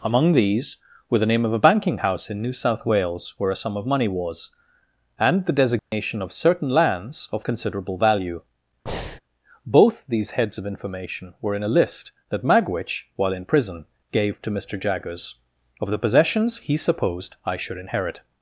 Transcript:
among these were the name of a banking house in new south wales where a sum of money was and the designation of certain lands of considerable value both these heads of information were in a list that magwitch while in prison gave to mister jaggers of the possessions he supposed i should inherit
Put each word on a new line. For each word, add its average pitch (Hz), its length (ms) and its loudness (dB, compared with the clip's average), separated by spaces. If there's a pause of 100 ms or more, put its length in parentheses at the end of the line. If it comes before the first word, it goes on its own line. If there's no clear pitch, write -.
among 131 300 4
these 107 440 2 (320)
were 117 100 4
the 107 60 4
name 117 200 2
of 110 80 0
a 113 60 0
banking 160 400 4
house 92 300 -2
in 104 120 -6
new 123 120 -4
south - 320 -2
wales 92 520 0
where 95 140 0
a 95 40 0
sum 101 220 -4
of 101 80 -6
money 131 220 0
was 90 420 -4 (720)
and 160 260 2
the 160 80 0
designation 113 680 0
of 92 120 -6
certain 165 360 2
lands 123 600 0
of 110 140 -6
considerable 98 540 -4
value 95 440 2 (1200)
both 160 440 6
these 110 220 0
heads 110 280 -2
of 98 80 -8
information 92 760 -8
were 101 140 -2
in 101 80 -4
a 107 60 -2
list - 420 0 (200)
that 98 120 -4
magwitch 131 600 0 (120)
while 95 180 0
in 92 120 -8
prison 95 400 0 (260)
gave 104 300 -2
to 107 100 -6
mister 101 260 -4
jaggers 90 580 -4 (460)
of 101 80 -4
the 101 100 -2
possessions 165 600 2
he 147 180 -2
supposed 92 680 -2
i 92 100 -2
should 90 220 -8
inherit 92 460 -6 (180)